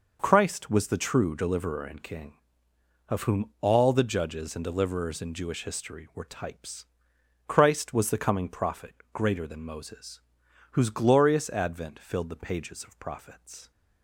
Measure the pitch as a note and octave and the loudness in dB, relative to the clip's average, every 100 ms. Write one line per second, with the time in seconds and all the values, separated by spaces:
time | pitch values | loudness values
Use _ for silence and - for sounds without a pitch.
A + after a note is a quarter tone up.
0 | _ _ - G3+ G3 - - G#2 - G2 | _ _ 4 6 6 -4 0 0 2 -4
1 | - C3+ F#2 D2+ F2+ F2+ E2+ D2+ C#2+ D2 | 2 2 2 0 -2 0 -2 -6 -8 -12
2 | - E2 D2 _ _ _ _ _ _ _ | -14 -12 -14 _ _ _ _ _ _ _
3 | _ G#2 - G2+ G#2+ _ G2+ A2+ B2+ B2+ | _ -2 0 0 -2 _ 4 6 6 4
4 | A#2+ G#2+ D#2+ D#2+ D#2 E2+ E2+ F2 F#2+ F2+ | 2 -2 -2 -6 -8 -6 -4 0 0 0
5 | E2+ D#2 E2+ E2 E2+ E2 - - - D#2+ | -4 -6 -8 -6 -8 -8 -8 -10 -12 -16
6 | D#2+ - - - E2 - - - - _ | -14 -16 -14 -10 -12 -12 -16 -16 -18 _
7 | _ _ _ _ - - D3 D3+ - A#2 | _ _ _ _ 0 6 6 4 0 0
8 | G#2 A2 - G2 F2+ - F2 - - _ | 0 0 0 0 -4 -4 -4 -4 -16 _
9 | _ - G#2+ F2+ D#2+ D#2 D#2+ D#2 - - | _ -2 0 0 -6 -10 -10 -12 -12 -16
10 | - - _ _ _ _ _ - A#2 G#2+ | -18 -20 _ _ _ _ _ 0 0 2
11 | A#2 C3+ D3 D3+ - G#2+ F2 E2+ D#2+ - | 6 6 6 2 -2 -2 -2 -4 -12 -12
12 | - F2+ E2 E2+ - F2 D#2 - - _ | -6 -6 -6 -10 -6 -6 -6 -16 -18 _
13 | - D2 - - - - - _ _ _ | -10 -10 -14 -20 -20 -20 -20 _ _ _